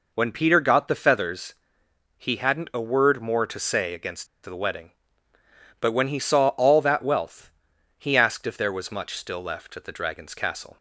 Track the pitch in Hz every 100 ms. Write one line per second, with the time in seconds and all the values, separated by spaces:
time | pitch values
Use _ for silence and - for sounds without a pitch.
0 | _ - 117 - 160 170 135 127 - 151
1 | 147 117 87 90 - - _ _ _ _
2 | _ _ - 117 131 143 170 120 113 131
3 | 139 135 113 113 110 101 - 113 90 87
4 | 92 87 - _ - 90 98 82 82 _
5 | _ _ _ _ _ _ - _ 117 117
6 | 135 143 - 147 139 - 131 151 143 147
7 | 127 131 82 - - _ _ _ _ _
8 | 143 135 117 - 117 - 104 95 92 101
9 | 90 - - 90 90 82 - 87 - 82
10 | 82 80 78 - 95 - - -